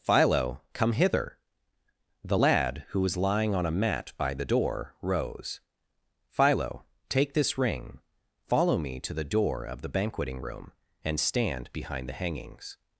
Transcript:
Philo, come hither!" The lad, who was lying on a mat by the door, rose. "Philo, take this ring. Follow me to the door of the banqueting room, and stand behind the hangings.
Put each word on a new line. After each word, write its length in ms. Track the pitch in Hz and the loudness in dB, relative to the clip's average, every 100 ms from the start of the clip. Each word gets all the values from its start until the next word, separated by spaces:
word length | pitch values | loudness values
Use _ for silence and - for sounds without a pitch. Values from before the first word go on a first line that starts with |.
Philo, 580 | - 110 151 76 64 67 _ | 4 4 6 4 0 -4 _
come 200 | - 117 | 0 2
hither!" 440 | 110 185 78 - - _ _ _ _ _ _ _ _ | 4 2 2 -2 -12 _ _ _ _ _ _ _ _
The 160 | 92 95 | 0 4
lad, 480 | 139 107 65 69 - | 4 4 2 -4 -4
who 120 | 95 | 0
was 160 | 95 87 | 2 2
lying 360 | 95 104 110 | 0 2 2
on 120 | 95 87 | 2 2
a 60 | |
mat 420 | 85 107 71 - - | 2 0 -2 -8 -4
by 180 | 69 | -2
the 120 | 67 | -2
door, 500 | 69 123 78 53 57 _ | 0 2 2 -2 -8 _
rose. 580 | 90 90 60 - - - _ _ _ _ _ _ _ | -2 0 -2 -6 -12 -12 _ _ _ _ _ _ _
"Philo, 560 | - 139 113 65 - - _ _ | 2 4 4 0 -6 -14 _ _
take 260 | 131 143 | 0 2
this 240 | 156 139 - | 0 0 2
ring. 400 | 123 69 57 64 _ _ _ _ _ | 0 0 -8 -16 _ _ _ _ _
Follow 320 | 127 180 110 | 2 4 2
me 220 | 71 65 | 0 -6
to 120 | - | -6
the 120 | 78 | -4
door 400 | 73 104 95 60 | 0 2 2 -2
of 180 | 57 65 | -6 -8
the 60 | 71 | -4
banqueting 520 | 92 107 - 71 65 | -2 -2 -2 -4 -4
room, 340 | 60 53 50 _ _ _ | -8 -10 -14 _ _ _
and 160 | 78 78 | -4 -2
stand 540 | - 123 107 64 - | -2 0 -2 -2 -6
behind 380 | 78 73 67 64 | -8 -6 -6 -6
the 20 | |
hangings. 640 | 67 90 73 57 55 - - _ | -4 -4 -4 -8 -14 -16 -18 _